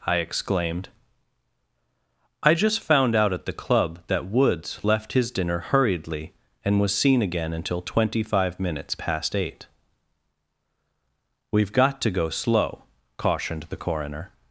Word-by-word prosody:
I 90 - +2
exclaimed. 85 +1 -2 1.5
"I 150 - +8
just 215 +6 +2
found 135 - +4
out 105 -3 +4
at 90 - -6
the - - -4
club 80 +2 0
that - - -1
Woods 100 - +1
left 110 +1 +1
his 125 -2 +2
dinner 85 -5 -1
hurriedly 85 - 0 0.3
and 100 0 +2
was 100 0 +2
seen 135 +1 +4
again 85 -5 -2
until 85 +2 -3
twenty 110 +4 0
five 95 -4 0
minutes 85 -6 -3
past - - -2
eight." - - -3 1.8
"We've 105 -1 +2
got 135 +1 +3
to 115 - +3
go 85 -3 -1
slow," - - 0 0.3
cautioned 80 -1 -2
the - - -9
coroner. 80 +1 -5
95 Hz, 135 wpm, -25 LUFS, 85-115 Hz, 1.8 s, I